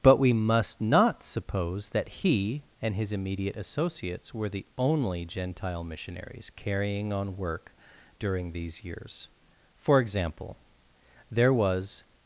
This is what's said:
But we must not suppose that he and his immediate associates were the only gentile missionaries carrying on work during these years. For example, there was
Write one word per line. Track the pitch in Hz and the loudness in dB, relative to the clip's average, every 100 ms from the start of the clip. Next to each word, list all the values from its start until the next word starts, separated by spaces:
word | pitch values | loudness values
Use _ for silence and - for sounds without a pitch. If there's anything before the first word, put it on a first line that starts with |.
But | 131 131 | 8 8
we | 131 | 6
must | 117 110 113 107 - | 4 4 2 2 -2
not | 110 156 226 - | 4 4 4 0
suppose | - - - 98 85 95 - | -6 -6 -4 -2 -2 -4 -2
that | 110 - | -4 -4
he | - 196 117 98 147 - _ | -2 2 2 2 -4 -10 _
and | 110 | -4
his | 98 104 | -2 -2
immediate | 104 95 98 98 | -2 -2 -2 -4
associates | 104 101 - 170 - 90 90 - | -4 -4 -2 -2 -4 -6 -6 -8
were | 117 104 | -6 -4
the | 98 - - | -4 -8 -2
only | 131 156 113 87 | 0 2 0 -2
gentile | 85 95 92 90 95 85 | -4 -6 -6 -4 -6 -4
missionaries | 85 80 - 90 87 - - | -6 -10 -10 -10 -12 -12 -12
carrying | - 104 98 101 101 104 | -8 -4 -2 -2 -2 -2
on | 101 98 95 | -4 -4 -4
work | 90 82 - _ - - - _ | -4 -6 -10 _ -20 -20 -20 _
during | 104 92 87 | -2 -2 -4
these | 85 85 - | -6 -6 -8
years. | 87 85 - - - _ _ _ _ _ | -10 -10 -10 -12 -14 _ _ _ _ _
For | - 139 | 4 4
example, | 113 98 85 - - - _ _ _ _ _ - - | 4 0 0 -4 -14 -14 _ _ _ _ _ -20 -4
there | 110 123 | 4 4
was | 127 98 92 98 - - _ | 6 4 2 -2 -10 -12 _